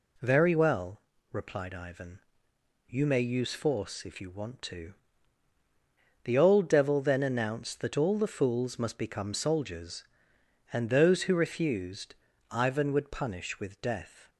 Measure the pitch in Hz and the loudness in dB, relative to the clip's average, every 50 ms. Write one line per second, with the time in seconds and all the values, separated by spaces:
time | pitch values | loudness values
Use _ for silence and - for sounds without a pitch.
0 | _ _ _ _ - 117 131 147 165 180 170 156 160 156 135 92 92 90 104 _ | _ _ _ _ 0 4 4 6 6 4 4 4 4 4 2 0 -4 -8 -12 _
1 | _ _ _ _ _ _ - 104 - - - 104 92 92 92 90 87 87 90 - | _ _ _ _ _ _ -10 -10 -10 -8 -10 -10 -8 -8 -10 -12 -12 -14 -12 -14
2 | 92 87 90 104 _ _ _ _ _ _ _ _ _ _ _ _ _ _ - 127 | -14 -14 -14 -18 _ _ _ _ _ _ _ _ _ _ _ _ _ _ -2 -2
3 | 147 147 139 123 123 120 123 127 120 - - - - 156 135 107 95 - - - | 0 2 2 2 0 0 0 -2 -2 -2 -6 -2 -2 0 0 0 -4 -6 -10 -12
4 | - 95 - - 98 90 87 98 104 117 127 - - - 92 87 80 87 98 _ | -14 -14 -12 -12 -14 -12 -10 -10 -10 -10 -10 -14 -14 -12 -12 -12 -12 -14 -16 _
5 | _ _ _ _ _ _ _ _ _ _ _ _ _ _ _ _ _ _ _ _ | _ _ _ _ _ _ _ _ _ _ _ _ _ _ _ _ _ _ _ _
6 | _ _ _ _ _ - 117 131 156 185 202 208 185 156 160 147 135 143 143 143 | _ _ _ _ _ 0 4 6 8 8 8 6 6 6 6 6 6 4 2 2
7 | 135 143 135 131 139 135 127 120 110 107 113 117 - - - - - - - 147 | 2 2 2 2 2 0 0 0 0 -2 -4 -6 -8 -12 -10 -6 -6 -4 0 0
8 | 151 180 214 214 214 196 - - 143 127 117 120 127 123 - - 117 110 - - | 2 2 2 0 -2 -4 0 0 0 2 2 0 -2 -4 -4 -4 -6 -6 -4 -6
9 | 117 107 - 107 98 104 101 - - 151 160 160 127 98 90 82 85 85 - - | -8 -6 -6 -6 -6 -6 -6 -4 -2 0 0 0 -2 -6 -10 -10 -10 -12 -14 -16
10 | - _ _ _ _ _ _ _ _ _ _ _ _ _ - 120 120 110 127 139 | -16 _ _ _ _ _ _ _ _ _ _ _ _ _ -4 -4 -2 2 4 6
11 | 160 180 185 175 - - 185 170 165 - - - 165 151 120 95 90 90 95 - | 6 6 6 2 2 0 2 2 2 -2 -2 -2 -2 0 0 -2 -4 -8 -12 -14
12 | - _ - _ _ _ _ _ _ _ - 113 123 131 131 147 143 143 139 143 | -16 _ -20 _ _ _ _ _ _ _ -2 0 0 0 2 0 0 2 0 0
13 | 143 - - - 147 120 92 87 - - - - 104 95 101 _ - 123 113 92 | -2 -2 -8 -6 -6 -6 -6 -8 -8 -10 -8 -8 -10 -10 -10 _ -4 -4 -4 -4
14 | 82 - - - - _ _ | -8 -16 -20 -20 -20 _ _